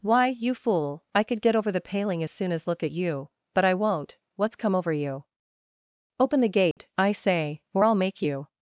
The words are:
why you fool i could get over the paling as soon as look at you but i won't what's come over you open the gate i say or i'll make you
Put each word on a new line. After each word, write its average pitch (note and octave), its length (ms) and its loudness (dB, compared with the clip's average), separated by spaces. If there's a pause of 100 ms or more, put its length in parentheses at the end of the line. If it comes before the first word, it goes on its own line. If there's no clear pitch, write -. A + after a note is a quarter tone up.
why B3 280 4
you B3 260 -2
fool D#3+ 500 -2 (100)
i G#3 100 4
could A3 180 -4
get A3+ 120 4
over A3 160 0
the F3+ 120 -2
paling G3 420 -4
as D#3 80 -4
soon F#3 220 -4
as E3 160 -4
look E3+ 160 -2
at D3 80 -4
you D#3 380 -4 (220)
but G#3+ 120 2
i F#3 100 4
won't F#3 420 -4 (200)
what's G#3 180 -2
come G#3 180 -2
over E3+ 200 0
you C#3 320 -4 (960)
open C4+ 180 2
the A#3+ 100 4
gate F#3 380 0 (100)
i G3 140 2
say E3 520 -2 (120)
or G3 100 4
i'll A3+ 120 4
make F#3+ 260 -2
you C#3+ 280 -4 (220)